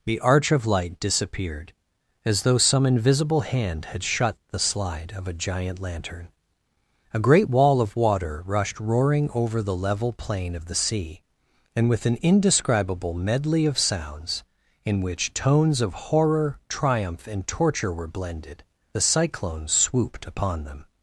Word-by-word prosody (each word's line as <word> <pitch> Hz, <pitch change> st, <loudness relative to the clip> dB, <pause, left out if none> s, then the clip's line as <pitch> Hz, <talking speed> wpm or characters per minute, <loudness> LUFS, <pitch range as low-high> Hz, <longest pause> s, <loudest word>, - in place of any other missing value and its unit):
The 115 Hz, 0 st, -2 dB
arch 145 Hz, +5 st, +4 dB
of 145 Hz, -6 st, +3 dB
light 90 Hz, -5 st, -1 dB
disappeared, 95 Hz, -5 st, -3 dB, 0.5 s
as 105 Hz, -4 st, +2 dB
though 125 Hz, +3 st, +3 dB
some 135 Hz, +3 st, +6 dB
invisible 135 Hz, +5 st, +3 dB
hand 105 Hz, -, -4 dB
had -, -, -9 dB
shut -, -, 0 dB
the -, -, -7 dB
slide 90 Hz, -2 st, -2 dB
of 95 Hz, -1 st, -10 dB
a 90 Hz, -, -6 dB
giant 90 Hz, +1 st, -5 dB
lantern. 85 Hz, -1 st, -10 dB, 0.8 s
A 110 Hz, -, -2 dB
great 150 Hz, -, +6 dB
wall 135 Hz, +1 st, +5 dB
of 110 Hz, -1 st, -3 dB
water 95 Hz, -9 st, 0 dB
rushed 100 Hz, 0 st, -2 dB
roaring 135 Hz, +7 st, +1 dB
over 115 Hz, -1 st, -1 dB
the 100 Hz, -3 st, -3 dB
level 100 Hz, +6 st, -2 dB
plain 95 Hz, -6 st, -7 dB
of 85 Hz, -1 st, -10 dB
the 85 Hz, -, -9 dB
sea, 90 Hz, -7 st, -2 dB, 0.5 s
and 115 Hz, +1 st, +2 dB
with 115 Hz, -1 st, 0 dB
an 120 Hz, 0 st, +1 dB
indescribable 105 Hz, -, +3 dB
medley 135 Hz, -, 0 dB
of 145 Hz, -4 st, 0 dB
sounds, 80 Hz, -7 st, -1 dB, 0.4 s
in 100 Hz, -2 st, -1 dB
which 90 Hz, -2 st, -3 dB
tones 145 Hz, 0 st, +3 dB
of 100 Hz, -9 st, -2 dB
horror, 155 Hz, -2 st, +1 dB
triumph, 105 Hz, -, -2 dB
and 100 Hz, -3 st, -8 dB
torture 155 Hz, -, 0 dB
were 85 Hz, -1 st, -8 dB
blended, 85 Hz, -2 st, -10 dB, 0.3 s
the -, -, -4 dB
cyclone 90 Hz, -, +1 dB
swooped 80 Hz, -, +2 dB
upon 90 Hz, -4 st, -5 dB
them. 75 Hz, +1 st, -15 dB
105 Hz, 155 wpm, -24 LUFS, 90-130 Hz, 0.8 s, some